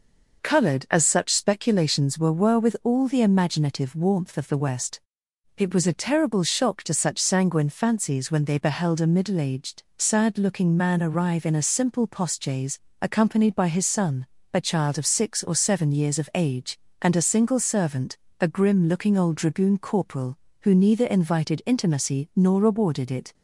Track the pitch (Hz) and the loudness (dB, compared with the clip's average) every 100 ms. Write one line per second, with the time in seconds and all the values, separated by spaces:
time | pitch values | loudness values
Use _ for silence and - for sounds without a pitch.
0 | _ _ _ _ - 302 196 135 - 175 | _ _ _ _ 0 2 2 0 0 0
1 | - 180 - - - 208 - 202 151 - | 2 0 0 -2 0 -2 0 0 0 0
2 | 139 156 160 160 208 233 226 - 240 247 | -2 0 -2 2 2 2 0 -2 -2 0
3 | 262 262 214 190 175 - 147 - 135 156 | 0 2 4 4 2 0 -2 -2 -6 -2
4 | 180 196 185 - 135 143 143 127 - - | 0 0 -2 -8 -4 -2 -2 -4 -8 -10
5 | _ _ _ _ _ - 196 190 175 160 | _ _ _ _ _ -6 -2 0 0 -2
6 | 220 302 294 208 170 - 247 - - 160 | -2 0 2 0 -2 0 -2 -2 -6 -2
7 | 156 - - 185 185 160 147 - 233 226 | -2 -2 0 2 2 2 -2 0 -2 -2
8 | - 135 131 156 147 147 156 139 175 165 | -2 -4 -2 -2 0 0 0 0 -2 0
9 | 165 175 190 175 139 131 - - _ - | 2 2 0 -2 -2 -4 -10 -18 _ -6
10 | - 214 220 208 196 - 175 170 180 180 | 0 2 0 0 -2 0 2 2 2 0
11 | 170 165 180 170 165 156 151 - 254 247 | 0 0 0 -2 0 -2 -2 -2 -2 -2
12 | 226 - 170 - - 131 135 - - _ | -4 -4 -6 -4 -6 -4 -6 -8 -14 _
13 | 190 - 220 220 220 202 180 170 - - | -4 2 2 4 2 2 0 0 -2 0
14 | 180 131 131 - _ 185 - 165 147 143 | -2 -2 -8 -16 _ -4 -2 0 0 0
15 | 143 - 226 - - 160 - 196 151 143 | -2 -2 -2 -4 -4 -2 0 0 2 0
16 | 147 147 147 180 156 127 - - - _ | 0 -2 -4 -2 -2 -2 -8 -16 -20 _
17 | 180 170 - 220 226 254 - 214 165 139 | 0 2 2 0 2 0 0 -2 -2 -4
18 | 127 - - _ 175 190 196 202 165 180 | -8 -10 -20 _ -4 2 2 4 2 0
19 | 208 196 170 156 165 151 190 196 - 208 | 0 2 2 0 -2 0 0 0 0 -2
20 | - 135 127 131 - _ 208 185 196 220 | -2 -6 -8 -10 -20 _ 4 6 6 4
21 | 240 202 160 165 151 156 - 247 170 143 | 2 0 2 0 0 -2 0 0 0 0
22 | - 139 143 - 185 190 220 208 196 143 | -2 -4 -2 2 2 4 2 2 -2 -2
23 | 127 127 - _ | -4 -6 -8 _